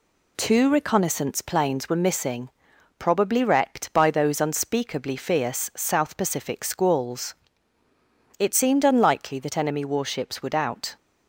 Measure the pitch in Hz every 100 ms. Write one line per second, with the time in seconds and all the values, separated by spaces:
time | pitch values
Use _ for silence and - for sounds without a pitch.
0 | _ _ _ - - 226 269 294 - 220
1 | 170 - 139 - - 170 143 135 - 170
2 | 180 - 139 120 127 _ _ _ _ _
3 | - 170 202 233 240 139 - - - 160
4 | 156 151 147 147 156 156 - 226 233 143
5 | 135 131 - 170 123 123 - - - 170
6 | 156 - 190 143 - - - - 185 156
7 | 123 123 - - _ _ _ _ _ _
8 | _ _ _ _ 196 - 262 277 285 262
9 | 185 139 - 135 - 165 151 143 139 143
10 | 135 - 123 - 131 151 135 - - -
11 | _ _